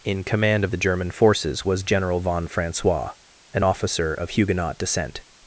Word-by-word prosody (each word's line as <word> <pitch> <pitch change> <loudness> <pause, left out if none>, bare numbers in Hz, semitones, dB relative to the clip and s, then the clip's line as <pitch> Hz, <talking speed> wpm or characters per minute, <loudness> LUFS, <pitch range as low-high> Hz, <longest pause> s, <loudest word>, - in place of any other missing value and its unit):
In 95 -2 -3
command 105 0 +2
of 95 - -1
the 90 - -2
German 90 -1 0
forces 100 -8 +3
was 95 0 0
General 95 -3 +1
von 85 -2 -2
Francois, 85 -1 -1 0.4
an 100 -1 +2
officer 85 -4 +1
of 85 +1 -6
Huguenot 90 -8 0
descent. - - -2
95 Hz, 165 wpm, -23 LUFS, 85-100 Hz, 0.4 s, forces